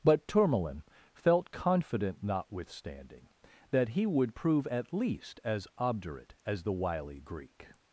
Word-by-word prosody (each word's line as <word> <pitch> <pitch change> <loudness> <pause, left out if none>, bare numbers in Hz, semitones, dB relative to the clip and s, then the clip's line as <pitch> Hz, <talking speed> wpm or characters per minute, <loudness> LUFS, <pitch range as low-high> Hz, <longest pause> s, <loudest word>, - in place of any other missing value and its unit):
But 155 -1 +6
Tourmalin 85 - +3 0.3
felt 170 +1 +4
confident, 120 - 0
notwithstanding, 85 - -7 0.4
that 125 -3 +3
he 200 - +1
would 130 - +1
prove 155 -2 +2
at 120 +6 -3
least 230 +6 -3
as 110 -4 -2
obdurate 95 - -4
as 105 -5 -3
the 105 - -1
wily 80 -7 -4
Greek. 70 - -14
110 Hz, 130 wpm, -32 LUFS, -, 0.4 s, But